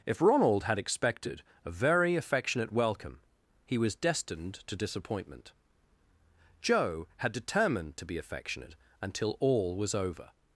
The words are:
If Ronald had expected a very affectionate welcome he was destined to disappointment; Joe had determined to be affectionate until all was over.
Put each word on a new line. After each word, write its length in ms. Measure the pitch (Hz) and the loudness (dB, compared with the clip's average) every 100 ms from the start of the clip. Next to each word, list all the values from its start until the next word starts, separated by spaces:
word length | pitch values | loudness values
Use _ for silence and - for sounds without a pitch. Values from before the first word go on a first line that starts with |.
If 160 | - 113 | -4 4
Ronald 420 | 180 285 151 101 | 6 8 6 4
had 160 | - 101 | 2 0
expected 640 | - - 120 - - 69 - _ | 0 0 0 0 -8 -8 -14 _
a 60 | - | -10
very 440 | 87 131 175 175 | 0 4 4 4
affectionate 560 | 175 - 135 - 127 107 | 2 0 -2 0 -2 0
welcome 500 | 110 117 101 73 65 _ _ _ _ | 2 2 0 -10 -14 _ _ _ _
he 120 | _ 123 | _ 0
was 180 | 113 | 0
destined 600 | - 165 165 - 82 85 - - | 2 0 0 -4 -8 -8 -10 -10
to 80 | |
disappointment; 800 | 95 104 101 - 101 87 64 - _ _ _ _ _ _ _ _ _ - _ | -6 -4 -6 -4 -6 -6 -16 -20 _ _ _ _ _ _ _ _ _ -20 _
Joe 460 | - 233 117 82 82 - | 0 2 2 -4 -10 -4
had 140 | 120 | -4
determined 640 | 113 - 196 214 110 78 - | -4 -2 0 2 0 -4 -10
to 80 | |
be 120 | 87 82 | -8 -8
affectionate 580 | - 71 - - 60 - _ _ | -6 -10 -8 -10 -12 -18 _ _
until 360 | 101 - 107 - | -8 -4 -4 0
all 380 | 135 123 90 92 | 2 2 0 -2
was 180 | 104 | -2
over. 360 | 104 92 85 65 _ _ | -2 -2 -6 -16 _ _